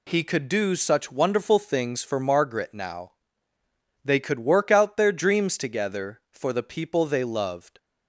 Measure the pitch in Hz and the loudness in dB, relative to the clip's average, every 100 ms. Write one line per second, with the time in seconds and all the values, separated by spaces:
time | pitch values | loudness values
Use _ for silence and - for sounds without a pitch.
0 | - 170 156 170 135 196 202 180 - 147 | -2 -4 0 -4 0 -2 0 0 2 0
1 | - 127 175 208 - 208 208 135 120 123 | 0 -2 0 0 2 2 2 -4 -2 -6
2 | - 135 131 143 143 113 95 107 92 87 | -4 -2 2 2 2 -4 -8 -8 -10 -10
3 | 90 _ _ _ _ _ _ _ _ _ | -14 _ _ _ _ _ _ _ _ _
4 | 127 139 - 131 117 190 196 208 208 - | 0 0 0 -4 2 2 6 4 6 2
5 | 208 165 180 208 196 - 131 110 101 101 | 2 2 0 2 0 -2 -4 -4 -4 -4
6 | 98 107 _ - 135 120 120 - 160 170 | -8 -12 _ -6 -2 -2 -4 -10 -2 0
7 | 156 139 127 110 98 90 - _ _ _ | 2 0 0 -2 -4 -6 -16 _ _ _